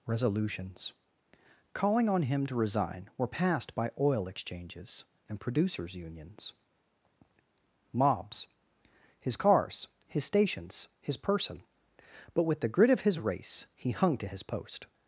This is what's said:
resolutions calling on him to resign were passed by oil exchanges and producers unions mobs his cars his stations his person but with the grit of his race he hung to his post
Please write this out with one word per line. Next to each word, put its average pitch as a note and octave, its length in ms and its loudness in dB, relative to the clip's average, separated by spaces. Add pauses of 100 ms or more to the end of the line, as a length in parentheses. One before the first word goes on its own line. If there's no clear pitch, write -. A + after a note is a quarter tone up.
resolutions G#2+ 880 -2 (800)
calling G#3+ 360 2
on F#3+ 140 2
him C3+ 240 0
to C3 80 -6
resign G2+ 520 0 (100)
were B2+ 100 0
passed E3+ 480 -2
by A#2 240 -2
oil C3+ 280 2
exchanges F2 760 -8 (260)
and G#2+ 100 -8
producers B2 560 -2
unions E2 580 -10 (1400)
mobs A#2+ 540 0 (720)
his - 180 -2
cars - 520 4 (180)
his - 180 -2
stations - 600 0 (120)
his C3+ 180 -4
person G3 440 -2 (720)
but E3+ 100 2
with D#3+ 180 0
the A#2 80 0
grit F#3+ 200 6
of C4 120 4
his F#3 180 2
race - 560 -2
he - 160 -2
hung D#3+ 260 2
to F#2+ 120 -6
his F#2+ 140 -8
post - 440 -8 (200)